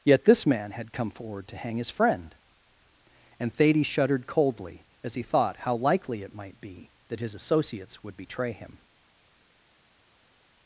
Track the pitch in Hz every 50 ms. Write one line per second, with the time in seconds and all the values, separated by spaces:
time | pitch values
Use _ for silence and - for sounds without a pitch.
0 | _ 143 139 135 - 208 233 - - 156 127 107 104 104 - - 113 113 - -
1 | 120 104 - - 120 110 104 98 95 - - 92 - 120 110 117 120 - - -
2 | 214 240 135 87 82 78 - _ _ _ _ _ _ _ _ _ _ _ _ _
3 | _ _ _ - _ _ - _ 123 117 - - 151 151 156 156 143 - - 151
4 | 139 131 139 131 123 - - 165 147 135 117 107 95 87 80 82 - _ _ _
5 | - 123 - 127 113 - - 143 117 101 90 - - 131 120 113 120 143 175 185
6 | - - 120 104 98 - - 104 101 95 - _ - 104 90 90 - - _ _
7 | _ _ 120 107 120 113 101 98 - - 165 156 143 - - 98 92 - - -
8 | - 107 92 - 95 - - - 127 120 104 - - - 90 - _ _ _ _
9 | _ _ _ _ _ _ _ _ _ _ _ _ _ _ _ _ _ _ _ _
10 | _ _ _ _ _ _ _ _ _ _ _ _ _